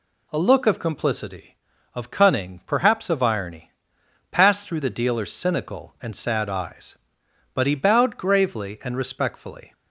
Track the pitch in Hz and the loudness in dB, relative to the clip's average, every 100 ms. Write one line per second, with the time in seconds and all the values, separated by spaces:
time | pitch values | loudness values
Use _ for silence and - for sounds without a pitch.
0 | _ _ _ 156 190 262 247 - 165 151 | _ _ _ -2 4 4 4 2 -2 0
1 | 143 123 98 90 - _ _ _ _ 123 | -2 -2 -6 -12 -18 _ _ _ _ -12
2 | 113 - 196 123 92 92 - 139 185 220 | -10 4 4 4 -4 -12 -4 2 2 2
3 | - 143 123 107 90 82 _ _ _ _ | -2 0 2 2 -4 -10 _ _ _ _
4 | _ _ _ - 190 190 - 160 139 104 | _ _ _ 4 4 4 -4 -2 -2 0
5 | 123 117 101 - 180 165 - 92 85 _ | 0 0 -2 -2 -2 -2 -4 -12 -12 _
6 | 117 - - 110 101 95 82 - - - | -10 -6 -2 -2 -2 -4 -6 -10 -16 -16
7 | _ _ _ _ _ - 131 143 196 233 | _ _ _ _ _ -2 -2 2 2 4
8 | 247 - 185 196 190 113 98 107 127 123 | 2 -2 0 2 2 -2 -8 -8 -6 -4
9 | 127 - 127 - 101 - - _ _ | -6 -2 -4 -4 -14 -14 -20 _ _